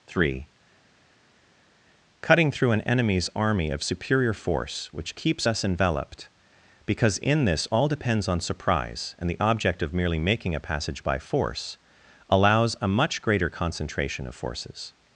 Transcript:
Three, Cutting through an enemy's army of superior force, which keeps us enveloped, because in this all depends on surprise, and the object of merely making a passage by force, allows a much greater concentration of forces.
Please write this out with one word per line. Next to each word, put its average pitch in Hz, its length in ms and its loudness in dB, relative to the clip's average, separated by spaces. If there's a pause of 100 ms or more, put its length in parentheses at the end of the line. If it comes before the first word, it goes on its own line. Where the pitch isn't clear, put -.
Three, 73 420 0 (1700)
Cutting 156 300 6
through 127 220 2
an 107 100 2
enemy's 110 540 2
army 104 340 0
of 71 140 -4
superior 123 500 0
force, - 580 -4
which - 220 -8
keeps - 320 -2
us 110 180 0
enveloped, 87 680 -2 (560)
because 107 320 2
in 147 260 2
this 82 220 2
all 127 220 2
depends 113 380 -2
on 87 140 0
surprise, - 760 -2
and 85 100 -2
the - 100 -2
object 107 440 0
of 78 100 -4
merely 87 260 0
making 82 360 0
a 73 60 -4
passage 76 420 -6
by 67 160 -2
force, - 580 -4 (540)
allows 107 500 4
a 98 80 0
much 120 320 0
greater 90 300 2
concentration 73 760 -4
of 60 80 -10
forces. - 600 -10 (200)